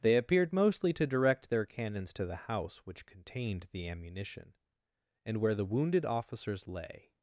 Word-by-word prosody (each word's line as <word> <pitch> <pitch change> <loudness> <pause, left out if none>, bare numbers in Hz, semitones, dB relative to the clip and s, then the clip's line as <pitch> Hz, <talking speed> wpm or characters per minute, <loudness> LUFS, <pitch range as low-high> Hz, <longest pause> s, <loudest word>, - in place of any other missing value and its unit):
They 115 +1 +7
appeared 180 +8 +4
mostly 190 -2 +4
to 155 -1 +1
direct 130 0 +3
their 115 -2 +2
cannons 105 -6 -6
to 95 - -3
the 90 -1 -6
house - - -4
which - - -15
contained 95 -1 -7
the 90 -3 -7
ammunition, 85 +3 -10 0.7
and 110 -1 -2
where 110 0 +3
the 105 -1 -1
wounded 155 - +2
officers 115 -4 -4
lay. 85 -2 -11
110 Hz, 165 wpm, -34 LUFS, 95-130 Hz, 0.7 s, They